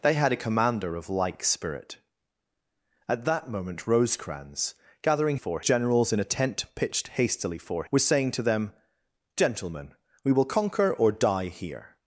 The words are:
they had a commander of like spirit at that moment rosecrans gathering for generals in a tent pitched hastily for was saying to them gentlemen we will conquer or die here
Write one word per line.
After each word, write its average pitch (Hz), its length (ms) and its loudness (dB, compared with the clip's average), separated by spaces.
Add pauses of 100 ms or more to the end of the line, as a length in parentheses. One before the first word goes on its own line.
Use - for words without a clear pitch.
they 147 120 2
had 147 180 2
a 123 60 0
commander 110 580 0
of 85 140 -8
like 92 340 -2
spirit - 540 -4 (1080)
at 117 180 -2
that 165 240 -2
moment 92 380 -6
rosecrans 80 880 0 (260)
gathering 151 360 0
for 85 260 -4
generals 120 520 4
in 104 60 2
a 101 60 0
tent - 400 -2 (100)
pitched - 340 -4
hastily 95 500 -2
for 85 320 -6
was 139 160 2
saying 135 260 2
to 123 100 -4
them 110 300 0 (640)
gentlemen 87 580 -2 (300)
we 135 80 4
will 135 120 6
conquer 196 480 2
or 110 200 4
die 98 340 0
here 82 500 -12 (120)